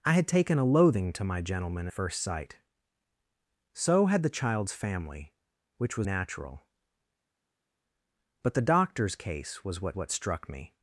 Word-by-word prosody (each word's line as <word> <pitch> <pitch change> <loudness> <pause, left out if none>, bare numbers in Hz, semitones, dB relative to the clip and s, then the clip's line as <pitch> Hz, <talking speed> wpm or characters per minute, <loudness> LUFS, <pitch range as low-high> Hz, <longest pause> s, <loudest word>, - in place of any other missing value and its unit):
I 160 - +4
had 175 -2 +4
taken 175 -2 +3
a 130 - +3
loathing 130 - +5
to 105 - -6
my 90 -2 -3
gentleman 90 -1 -5
first 90 -3 -4
sight. - - -6 1.1
So 185 +4 +4
had 200 -2 +3
the 155 - +2
child's 110 -8 -2
family, 80 -7 -7 0.4
which 120 0 -3
was 110 -3 -1
natural. 90 -9 -4 1.8
But 125 - -1
the 135 - +3
doctor's 165 - +3
case 70 -3 -9
was 95 -2 -7
what 95 -2 -5
what - - -6
struck - - -3
me. 70 -1 -13
100 Hz, 150 wpm, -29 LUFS, -, 1.8 s, loathing